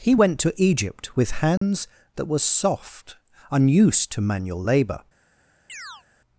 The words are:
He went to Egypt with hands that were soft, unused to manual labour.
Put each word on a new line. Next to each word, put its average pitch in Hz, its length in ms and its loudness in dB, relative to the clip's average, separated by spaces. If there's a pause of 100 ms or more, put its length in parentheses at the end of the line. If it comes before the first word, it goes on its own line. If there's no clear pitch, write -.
He 254 140 4
went 196 260 4
to 160 180 0
Egypt 175 600 -2
with - 260 0
hands 185 460 -2 (260)
that 143 120 -8
were 151 120 -2
soft, - 760 -6 (340)
unused 139 640 4
to - 80 -6
manual 95 420 -4
labour. 110 440 -2 (1300)